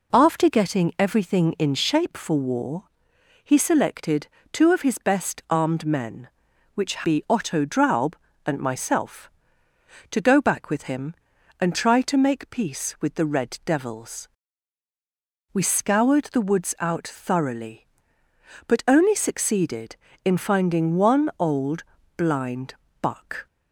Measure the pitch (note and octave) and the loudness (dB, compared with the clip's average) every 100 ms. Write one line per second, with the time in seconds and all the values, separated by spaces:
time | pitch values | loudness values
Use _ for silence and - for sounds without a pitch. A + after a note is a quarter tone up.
0 | _ A3 D#4 - E4+ A#3+ F#3 G3 E3+ - | _ 4 4 4 2 2 0 0 0 0
1 | G3 A3+ F3+ F#3+ E3 - D3+ C3+ - D4+ | 0 0 0 2 0 0 -2 0 0 0
2 | F4 - - D3+ C3 B2 A#2+ E3 _ _ | -2 -8 -4 -2 -2 -4 -6 -10 _ _
3 | _ _ _ _ _ - - D#4+ F#3 - | _ _ _ _ _ 2 4 2 2 -2
4 | - D3+ - _ _ - D#4+ F4+ C#4 - | -4 -4 -4 _ _ 2 4 4 0 0
5 | - G3 - - - D#3+ D#3+ E3 D#3 D3 | 0 0 -2 -12 -2 0 0 -2 -2 -2
6 | A2+ G#2+ B2 _ _ _ _ - G3 - | -4 -12 -20 _ _ _ _ -6 -6 -4
7 | F3 D3+ - A3 - E3 D3 - C#4+ C3 | -2 -2 0 -2 0 -2 0 0 2 2
8 | C#3 - _ _ - C#3+ C3 B2+ - C#4+ | -2 -6 _ _ -6 -4 -4 -4 -2 -2
9 | - - - _ _ _ _ _ _ - | -4 -16 -20 _ _ _ _ _ _ -20
10 | _ A3 G#3+ C#4+ A#3 D#3 - D3 - C3 | _ -2 4 4 4 -2 -4 -8 -6 -8
11 | C#3 - _ _ _ _ F#3 - A#3 A#3+ | -8 -12 _ _ _ _ -2 0 2 2
12 | B3 C#4 C#4 C#4 - - F3+ C3 - - | 2 2 2 0 -6 -6 -6 -6 -10 -6
13 | D3+ - D#3 D3 A#2+ - - D3+ B2+ A2 | -6 -2 -2 -2 -4 -8 -4 -4 -4 -12
14 | A#2 - - _ _ _ _ _ _ _ | -14 -18 -18 _ _ _ _ _ _ _
15 | _ _ _ _ _ G3+ E3+ - - G#3 | _ _ _ _ _ -4 -2 -4 0 2
16 | B3 D4 - B3+ G3 G3 - - E3+ E3 | 4 2 0 -4 0 0 -2 -6 -6 -6
17 | - - - F3+ C#3+ A#2 A2+ A2 _ _ | -8 -14 -2 0 0 -6 -12 -16 _ _
18 | _ _ _ _ _ - - A#3 - C#4 | _ _ _ _ _ -20 -2 0 4 4
19 | G4 G4+ - - - G#3 D#3+ A2+ A2+ - | 4 2 -4 -4 -2 -2 -2 -4 -12 -20
20 | _ _ F#3+ F3+ - G3 F#3 E3 E3 F3 | _ _ 0 0 2 0 2 0 0 2
21 | G#3 C#4 D4+ - E3 C#3 C3+ E3 - _ | 4 4 0 -2 -2 0 -2 -6 -10 _
22 | _ - E3+ C#3+ B2+ B2 B2+ - _ _ | _ -4 -2 -2 -4 -8 -12 -16 _ _
23 | B2 - _ - - _ _ | -6 -6 _ -14 -14 _ _